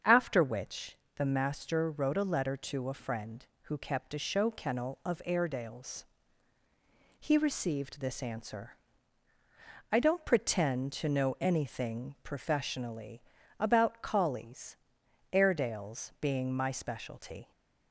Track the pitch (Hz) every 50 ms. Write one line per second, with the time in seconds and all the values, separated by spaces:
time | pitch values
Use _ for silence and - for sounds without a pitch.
0 | - 208 226 254 247 - - 190 156 131 117 101 98 - - - - - - _
1 | _ _ _ - 143 139 135 135 135 139 147 - - - 165 160 165 160 151 143
2 | 139 135 147 196 202 190 175 139 135 135 139 135 - - - 135 123 131 135 -
3 | - - 123 110 104 110 113 123 - _ _ _ _ - 151 143 - - 143 127
4 | - _ - 147 - - - 196 214 226 220 - - 147 123 123 120 127 135 _
5 | _ 185 175 - - 180 180 175 175 165 139 123 117 113 117 123 127 - - -
6 | - _ _ _ _ _ _ _ _ _ _ _ _ _ _ _ _ _ _ _
7 | _ _ _ _ - - 302 302 302 294 - - - 180 147 139 139 - - -
8 | 135 127 - - 135 120 113 113 - - - 101 104 - - _ _ _ _ _
9 | _ _ _ _ _ _ _ _ _ _ _ - - - - - - _ - 240
10 | 247 302 339 349 - - 262 214 - - - - 160 139 127 127 131 139 - -
11 | - 151 143 143 139 135 127 _ - 185 180 156 143 - - - 127 117 113 117
12 | 123 135 139 _ _ - 147 135 - - 151 139 - - - 135 123 120 113 113
13 | 110 110 110 120 _ _ _ _ - - - _ 208 208 240 226 226 - - -
14 | - - - 208 180 156 127 110 - 113 123 - - - - _ _ _ _ _
15 | _ _ _ _ _ _ - 190 196 196 180 156 135 117 113 104 101 104 117 -
16 | - - - _ - 143 135 131 127 131 131 131 131 135 131 - - - 113 -
17 | - - - - - - - - - _ _ _ _ _ _ _ _ _